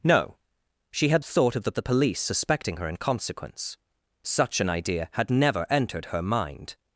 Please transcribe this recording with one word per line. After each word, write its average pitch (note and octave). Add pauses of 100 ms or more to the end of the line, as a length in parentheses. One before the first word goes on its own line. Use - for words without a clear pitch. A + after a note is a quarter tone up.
No, D3+ (540)
she -
had D#3
thought B2+
of A2+
the -
the -
police B2+
suspecting -
her E2+
in E2+
consequence; - (480)
such -
an F#2+
idea E2+
had A#2
never B2+
entered B2
her E2+
mind. F2+ (200)